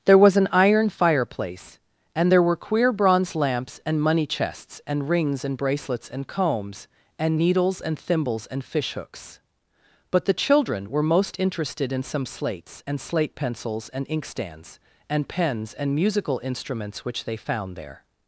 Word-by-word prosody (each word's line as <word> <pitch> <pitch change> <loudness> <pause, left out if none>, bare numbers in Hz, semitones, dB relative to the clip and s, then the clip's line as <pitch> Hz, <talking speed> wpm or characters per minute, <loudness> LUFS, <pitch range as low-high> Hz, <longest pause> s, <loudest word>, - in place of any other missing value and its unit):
There 195 0 +10
was 200 0 +9
an 195 -1 +4
iron 210 +4 +6
fireplace, 130 - -1 0.4
and 170 +3 +3
there 180 -1 +8
were 175 0 +3
queer 225 +8 +2
bronze 185 -4 +3
lamps 130 -4 -2
and 155 -1 0
money 155 +1 +3
chests - - -5
and 145 -1 -2
rings 150 -5 0
and 135 -1 -2
bracelets 135 -2 -3
and 135 +2 -7
combs 115 - -2 0.3
and 160 0 +1
needles 180 +3 +2
and 160 -2 -4
thimbles 130 -11 -2
and 135 0 -6
fishhooks. 150 -5 -6 0.7
But 180 - +2
the 195 - +3
children 190 - +2
were 150 +4 0
most 170 +5 +2
interested 160 -7 -2
in 130 - -1
some 135 0 -4
slates 95 -7 -7
and 145 -1 -4
slate 155 +2 -2
pencils 115 -5 -5
and 135 +1 -6
inkstands 85 - -7 0.3
and 150 -1 -1
pens 120 -11 -2
and 140 0 -2
musical 190 - 0
instruments 125 -5 -6
which 125 -1 -5
they 115 - -5
found 95 -4 -5
there. 70 -6 -14
150 Hz, 160 wpm, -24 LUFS, 125-180 Hz, 0.7 s, There